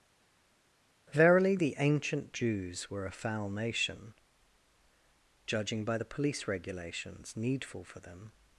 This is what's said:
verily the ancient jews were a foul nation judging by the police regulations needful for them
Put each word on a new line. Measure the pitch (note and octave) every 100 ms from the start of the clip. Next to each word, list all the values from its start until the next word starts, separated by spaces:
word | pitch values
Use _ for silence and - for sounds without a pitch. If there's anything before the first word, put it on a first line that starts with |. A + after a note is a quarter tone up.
| _ _ _ _ _ _ _ _ _ _ -
verily | C#3+ E3 F3+ F#3+
the | G3 D3+ -
ancient | C#3+ D3 - D3 -
jews | - A#2 G#2 F#2 F2 -
were | G2+ F#2+
a |
foul | - A2+ A2 G2+
nation | G2 A#2 - - - G#2 - _ _ _ _ _ _ _ _ _ _ _ _ -
judging | A2 G#2 A2+
by | G#2+ A2+
the |
police | A2+ - D3 C#3 -
regulations | F#2+ F#2 F#2 E2+ - F2+ F2+ - A2
needful | A#2 C3+ - F#2+
for | F2+ -
them | F2+ F2 G#2+ _ _